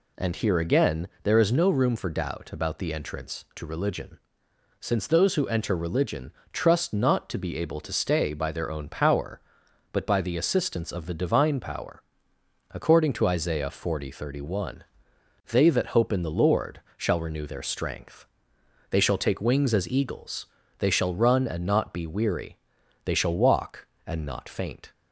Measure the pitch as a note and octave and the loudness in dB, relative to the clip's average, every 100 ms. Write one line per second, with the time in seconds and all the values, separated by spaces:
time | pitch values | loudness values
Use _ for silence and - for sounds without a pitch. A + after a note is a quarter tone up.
0 | _ - F#2 E2+ A2 F2 E2 D3+ C#3 D#2+ | _ -4 -4 0 2 2 4 4 4 0
1 | F2 _ G#2 A2+ G2+ B2+ F#3 C#3+ B2+ A#2+ | -6 _ 2 4 4 4 2 2 0 0
2 | F2+ D#2 D2 - - D2+ E2 D#2 F2 D#2 | -2 -2 -4 -6 -10 -4 -4 -2 -4 -4
3 | D2 C#2+ C2 - - - D2+ D#2+ G2+ F2 | -6 -10 -10 -14 -14 -14 -8 -2 -2 -4
4 | C2+ - _ _ _ _ _ _ - A#2 | -10 -14 _ _ _ _ _ _ -2 -2
5 | - E3 F#3+ - - A2+ - F2 E2 A2 | 2 4 4 2 0 -2 0 -2 0 0
6 | C3 C#2+ B1+ _ _ - E3 E3+ - G#2 | -2 -4 -10 _ _ 0 2 2 0 0
7 | B2+ F3+ - G2+ F2+ D2 D#2+ D#2 - - | 2 0 -2 -6 -4 -4 -4 -6 -6 -6
8 | - D3+ D#2+ D2+ D#2 E2 D#2+ D#2 D2+ - | 0 0 0 -2 -2 -2 -4 -4 -6 0
9 | D3+ A2 - - _ _ _ _ _ G2+ | 2 2 -2 -14 _ _ _ _ _ -4
10 | - G2 F2 E2+ - F#3 - F2+ D#2+ E2+ | 2 0 2 -2 0 0 0 -6 -6 -6
11 | D#2+ E2 F2 A#2+ D#3 C#3 - D2 - - | -6 -4 2 2 2 0 -4 -8 -10 -14
12 | _ _ _ _ _ _ _ F#2 - E3 | _ _ _ _ _ _ _ -6 4 4
13 | D#3 - G2+ F2 E2 D#2 C#2+ - F2 D#2 | 4 2 2 2 0 -2 -2 -4 -4 -4
14 | C#2 - D2 C#2+ C#2+ G2 E2 - - _ | -6 -8 -8 -8 -4 -4 -4 -8 -20 _
15 | _ _ _ _ - A#2+ E3 B2+ - A#2 | _ _ _ _ 0 4 6 4 2 2
16 | A2+ G2 E2 E2 D3+ F#2+ - - _ _ | 2 0 0 2 4 4 -2 -12 _ _
17 | - F2 D#2+ D#2 D2 C#2 - - D2+ A#1+ | 0 0 0 -4 -6 -8 -8 -4 -6 -6
18 | - - - _ _ _ _ _ _ G2 | -14 -20 -20 _ _ _ _ _ _ 2
19 | - G2 - F#2+ A2+ C3+ C#3 G#2 F2+ C3 | 2 2 0 0 2 2 4 2 2 -2
20 | C3+ - - - - _ _ _ G2+ - | -2 -6 -10 -12 -12 _ _ _ 0 2
21 | F2+ F2 A#2+ C3 B2 F2 F2 G#2 - F2 | 0 2 4 4 2 -2 2 2 0 -6
22 | D#2+ F2+ A2 D#2+ - - _ _ _ _ | -4 -2 0 -2 -6 -14 _ _ _ _
23 | - E2+ F2 E2+ B2+ E2 - - _ _ | -4 0 0 2 4 4 -2 -14 _ _
24 | - E2 C#2+ B1+ - - F2+ - - _ | -6 -4 -4 -8 -10 -6 -6 -8 -18 _
25 | _ | _